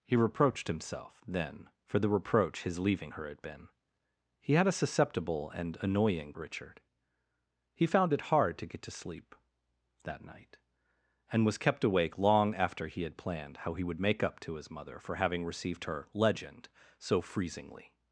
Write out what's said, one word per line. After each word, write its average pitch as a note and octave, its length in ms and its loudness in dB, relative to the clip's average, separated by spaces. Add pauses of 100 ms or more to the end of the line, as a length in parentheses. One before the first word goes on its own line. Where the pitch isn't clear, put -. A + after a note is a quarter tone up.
He B2 100 2
reproached A#2 520 4
himself, - 600 -8
then, D#2+ 420 -4 (160)
for - 140 0
the G#2 100 2
reproach G2+ 540 2
his F2 160 -4
leaving F2+ 320 0
her D#2 160 -10
had D2 160 -12
been; D2 260 -14 (680)
he - 140 0
had F3 120 6
a G3 120 2
susceptible E2+ 760 0
and E2+ 300 -6
annoying G2 540 0
Richard. D2+ 460 -14 (920)
He E3+ 120 4
found F3+ 260 4
it - 180 -2
hard G#2+ 280 4
to - 80 -8
get - 160 -12
to - 100 -12
sleep, - 420 -12 (680)
that - 180 -8
night; - 360 -20 (760)
and A2+ 140 4
was G#2+ 120 2
kept - 280 0
awake F2+ 320 4
long G#2 360 6
after F2 340 -2
he E2+ 160 -6
had D#2 120 -6
planned D2+ 440 -8
how E2+ 140 -4
he F2+ 100 -4
would F2 180 -4
make G#2+ 200 2
up - 200 -2
to E2 140 -8
his D2+ 140 -12
mother C#2+ 300 -12
for F2 160 -6
having F2 300 0
received E2+ 400 -6
her D2+ 260 -8
"legend" G#2 560 0 (320)
so F#2+ 220 2
freezingly. - 720 -8 (180)